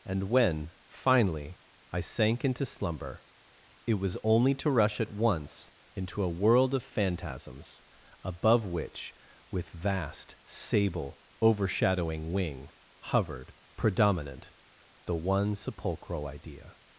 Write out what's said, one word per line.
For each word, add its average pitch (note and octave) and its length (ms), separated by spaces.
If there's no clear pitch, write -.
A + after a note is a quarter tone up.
And F#2+ 240
when, E2+ 420
finally, F2+ 720
I F2+ 80
sank A2+ 440
into C3 220
slumber, D2 580
it A2+ 100
was F#2 280
only A#2 320
to C#3+ 160
rush A2 280
at A2 140
once G2+ 580
into F#2+ 300
a F2+ 60
world A2+ 440
of C3 100
phantasms, D2 1000
above A2 420
which, E2+ 500
with F#2 200
vast, F2 680
sable, F2 760
overshadowing F#2 920
wing, D2 380
hovered, E2 480
predominant, F2+ 760
the F2 100
one G2 400
sepulchral E2 720
Idea. C#2+ 480